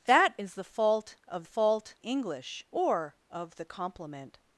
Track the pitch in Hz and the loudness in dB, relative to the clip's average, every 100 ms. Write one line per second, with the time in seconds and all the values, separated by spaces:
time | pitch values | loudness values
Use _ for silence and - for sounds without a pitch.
0 | - 269 370 - 196 - 185 - 214 220 | 6 6 6 0 -10 -10 -10 0 2 2
1 | - - - 175 165 - 214 220 - - | -2 -20 -10 -10 -6 2 4 4 -2 -14
2 | 214 277 214 135 - - - - 359 190 | -4 -4 -2 -6 -8 -14 -6 0 2 2
3 | 151 _ _ 170 170 - 160 - 180 185 | -2 _ _ -10 -10 -10 -12 -6 -8 -8
4 | 156 143 135 - _ | -12 -12 -14 -20 _